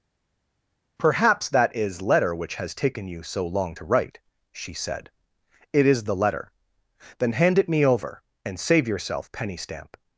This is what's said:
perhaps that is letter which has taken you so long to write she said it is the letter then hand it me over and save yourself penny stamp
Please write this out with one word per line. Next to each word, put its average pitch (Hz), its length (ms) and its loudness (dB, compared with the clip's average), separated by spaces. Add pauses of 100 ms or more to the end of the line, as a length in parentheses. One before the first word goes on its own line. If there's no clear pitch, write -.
(1000)
perhaps 175 500 2
that 120 260 2
is 98 260 -4
letter 104 320 2
which 85 220 -6
has 90 180 -8
taken 107 340 -4
you 85 140 -10
so 92 240 -6
long 90 300 -4
to 90 100 -14
write 98 380 -2 (320)
she - 200 -14
said - 380 -10 (640)
it 143 140 6
is 123 160 4
the 104 120 -2
letter 101 360 -2 (680)
then 120 140 0
hand 175 260 4
it 190 100 2
me 156 160 2
over 120 380 2 (240)
and 95 140 -6
save 156 280 4
yourself 87 440 -4
penny 98 260 -8
stamp - 400 -14 (200)